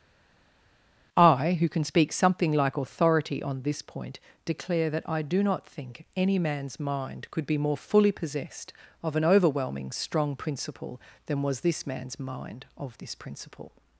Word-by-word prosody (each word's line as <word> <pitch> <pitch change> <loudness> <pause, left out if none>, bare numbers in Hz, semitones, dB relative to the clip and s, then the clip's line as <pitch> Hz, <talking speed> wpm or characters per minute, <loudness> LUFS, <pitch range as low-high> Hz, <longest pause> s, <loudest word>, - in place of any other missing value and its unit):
I, 170 0 +7
who 170 - +3
can 160 -1 -1
speak 150 +1 +3
something 185 -4 +3
like 140 -1 +2
authority 160 +3 +1
on 135 -2 -5
this 145 +1 -2
point, 65 -1 -11 0.2
declare 165 0 -1
that 160 +1 -3
I 160 -1 -1
do 180 +7 +1
not 195 -2 0
think 135 0 -13
any 190 +1 +2
man's 145 -5 -3
mind 140 -2 -5
could 160 - -4
be 155 0 0
more 150 0 0
fully 205 +6 +4
possessed 150 -6 -7 0.3
of 160 -2 -2
an 155 - +2
overwhelming 140 - +3
strong 145 - -2
principle 130 -4 -7 0.2
than 140 -2 -2
was 140 -3 -2
this 170 -3 0
man's 130 -1 -7
mind 130 -1 -9
of 130 -6 -10
this - - -9
principle. - - -13
150 Hz, 160 wpm, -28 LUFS, 135-165 Hz, 0.3 s, I